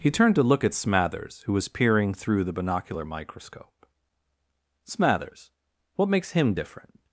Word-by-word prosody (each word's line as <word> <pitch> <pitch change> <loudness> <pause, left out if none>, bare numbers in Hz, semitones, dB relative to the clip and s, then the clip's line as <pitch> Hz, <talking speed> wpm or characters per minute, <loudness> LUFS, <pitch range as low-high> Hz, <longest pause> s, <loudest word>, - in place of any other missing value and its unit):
He 145 - +3
turned 225 +8 +5
to 150 - +4
look 140 +1 +3
at 105 - +2
Smathers, 95 -5 -1
who 100 - -3
was 100 -1 -1
peering 110 -5 +2
through 100 +1 -1
the 90 - -5
binocular 90 -3 -5
microscope. 80 0 -14 1.0
"Smathers, - - -1 0.4
what 195 +2 +1
makes 195 -2 0
him 140 - +2
different?" - - -10
105 Hz, 150 wpm, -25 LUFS, 90-145 Hz, 1.0 s, turned